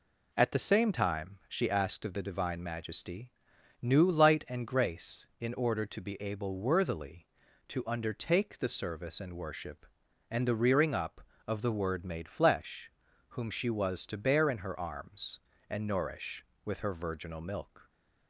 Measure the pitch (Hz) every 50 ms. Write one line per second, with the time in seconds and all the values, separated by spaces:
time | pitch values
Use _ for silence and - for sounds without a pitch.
0 | _ _ _ _ _ _ _ - 127 - - 131 - - 196 220 233 226 180 -
1 | 107 90 80 78 78 95 101 - _ _ - - 120 104 101 101 98 90 - -
2 | - 104 90 101 87 98 87 92 90 87 87 87 87 87 82 82 82 - 80 -
3 | - - 87 98 123 - _ _ _ _ _ _ _ _ _ _ - 120 131 147
4 | 175 190 170 156 156 156 160 151 - - 123 123 120 - 127 131 120 92 82 -
5 | - - - - - _ _ _ 117 117 117 110 123 120 113 107 107 - - 110
6 | 92 101 101 - 104 101 101 98 101 98 95 92 101 123 156 185 190 143 104 78
7 | 76 73 80 85 _ _ _ _ _ _ _ _ _ - - 135 - 113 117 110
8 | 110 110 107 - - - 165 190 214 _ - - - 120 - - - 87 82 78
9 | 85 82 - - 98 92 87 85 85 78 76 - - - 73 _ - - _ _
10 | _ _ _ _ _ _ 117 123 127 120 120 107 117 123 131 143 160 156 131 95
11 | 82 - _ - - _ _ _ _ - 113 107 110 120 110 104 98 92 92 90
12 | 85 92 85 82 82 - - - 160 160 104 78 - - - - - - _ _
13 | _ _ _ _ _ _ - 127 120 110 - - - 120 113 107 98 92 92 90
14 | - - - 101 104 131 139 151 156 147 127 107 90 98 - - 87 82 73 71
15 | - - - - - - - - _ _ _ _ _ _ - 107 107 104 101 92
16 | 80 69 67 - - - - - - _ _ _ _ 107 98 - - 104 90 82
17 | 87 82 80 78 - 82 80 80 80 90 101 87 - _ _ - - _ _ _
18 | _ _ _ _ _